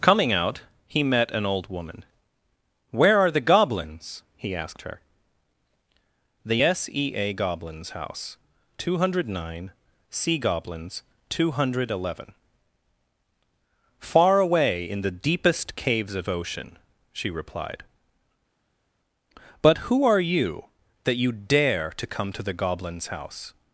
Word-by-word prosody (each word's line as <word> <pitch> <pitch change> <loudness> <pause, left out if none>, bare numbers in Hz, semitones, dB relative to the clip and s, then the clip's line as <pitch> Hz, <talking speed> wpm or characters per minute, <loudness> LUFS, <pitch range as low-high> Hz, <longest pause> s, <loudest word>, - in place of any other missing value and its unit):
Coming - - +6
out, - - 0 0.3
he 150 - +1
met 125 -4 +3
an 110 -2 -2
old 95 -2 -2
woman." 85 -3 -10 0.9
Where 210 +1 +6
are 185 -2 +6
the 155 -2 -1
Goblins?" 95 - +2
he - - -6
asked - - -8
her. - - -12 1.5
THE 115 +2 +2
S 180 +1 +3
E 140 -1 -3
A 100 0 -1
GOBLINS' 85 -4 -5
HOUSE. - - -9 0.4
Two 175 0 -2
hundred 185 -1 +1
nine 90 -1 -8 0.4
Sea 165 -1 0
Goblins 85 - -4 0.3
two 165 -1 +1
hundred 130 -3 -1
eleven" 90 -4 -6 1.7
Far 185 +4 +5
away 170 - +3
in 100 +3 -6
the 95 -1 -5
deepest 170 +2 +1
caves 110 -6 -1
of 95 0 -6
ocean," 85 -3 -6 0.4
she - - -4
replied." - - -9 1.8
But 155 +1 +8
who 255 +3 +3
are 220 -7 +6
you 170 - -1 0.4
that 130 -2 +2
you 125 +1 +1
dare 115 - +2
to - - -8
come 100 -1 -5
to - - -8
the 95 -2 -5
Goblins' 85 -2 -5
house - - -11
115 Hz, 130 wpm, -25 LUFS, -, 1.8 s, But